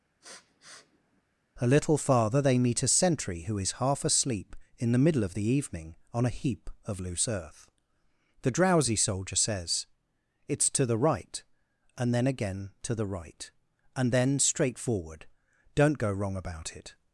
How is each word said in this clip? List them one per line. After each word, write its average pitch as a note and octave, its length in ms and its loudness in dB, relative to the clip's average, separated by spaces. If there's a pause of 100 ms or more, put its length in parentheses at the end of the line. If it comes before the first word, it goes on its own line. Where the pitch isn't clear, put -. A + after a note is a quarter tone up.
(1600)
A B2+ 80 0
little D3 300 4
farther A#2+ 420 2
they C3+ 200 4
meet B2 240 2
a B2 40 0
sentry A#2+ 540 0
who G2+ 160 -4
is F#2+ 240 -4
half C3+ 240 0
asleep A#2+ 500 -2 (220)
in A#2 140 0
the B2 80 4
middle C#3+ 240 4
of F2+ 100 -4
the G#2 120 -4
evening F2 500 -2 (180)
on A#2+ 100 0
a B2 140 -2
heap - 320 -4 (160)
of F#2+ 160 -6
loose F2+ 300 -4
earth. E2+ 420 -10 (720)
The C3 100 0
drowsy D#3 460 2
soldier F#2+ 400 -2
says, F#2 500 -2 (640)
"It's - 220 0
to C#3+ 140 2
the A2+ 120 2
right, A#2+ 440 0 (560)
and A#2+ 160 2
then A#2+ 140 2
again G2 460 -4 (100)
to A#2+ 120 -4
the G#2+ 120 -2
right, F2+ 420 -10 (460)
and B2+ 180 2
then C3 280 2
straight - 360 0
forward. E2 500 -4 (480)
Don't D3 220 4
go G#2 140 0
wrong G2 240 -4
about F2 400 -10
it." - 220 -18 (160)